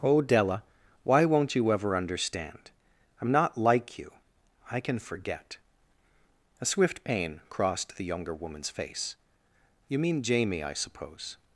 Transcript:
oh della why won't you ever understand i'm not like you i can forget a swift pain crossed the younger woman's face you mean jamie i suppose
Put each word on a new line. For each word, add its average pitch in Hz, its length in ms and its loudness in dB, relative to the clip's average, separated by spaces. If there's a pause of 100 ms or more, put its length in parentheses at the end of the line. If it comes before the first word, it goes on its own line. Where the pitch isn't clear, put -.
oh 143 180 6
della 110 420 2 (400)
why 139 220 6
won't 151 300 2
you 113 160 4
ever 101 240 0
understand 90 760 -6 (480)
i'm 120 120 -2
not 151 260 2
like 117 400 2
you - 140 -16 (600)
i 120 80 -4
can 127 200 -4
forget - 580 -10 (1000)
a 131 60 -8
swift - 380 0
pain 85 460 -4
crossed - 480 -2
the 98 80 -6
younger 85 280 -6
woman's 78 360 -10
face - 460 -8 (720)
you 139 120 -2
mean 160 240 0
jamie 110 400 0
i 71 100 -6
suppose - 640 -12 (180)